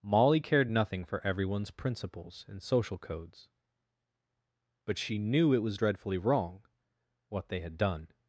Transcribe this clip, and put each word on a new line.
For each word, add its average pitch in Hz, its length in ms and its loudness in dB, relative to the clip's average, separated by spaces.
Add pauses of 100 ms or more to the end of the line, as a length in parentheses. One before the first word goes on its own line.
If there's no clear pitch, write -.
Molly 117 360 6
cared 139 320 4
nothing 107 340 0
for - 240 -6
everyone's 98 440 -2
principles 87 760 -8
and 98 160 -12
social 113 340 0
codes; 82 520 -12 (1400)
but 104 120 -2
she 107 220 -4
knew 135 340 2
it 117 100 2
was 104 140 -2
dreadfully 98 440 0
wrong, 95 460 0 (680)
what 98 200 -6
they 90 120 -4
had 82 160 -10
done. 85 320 0 (200)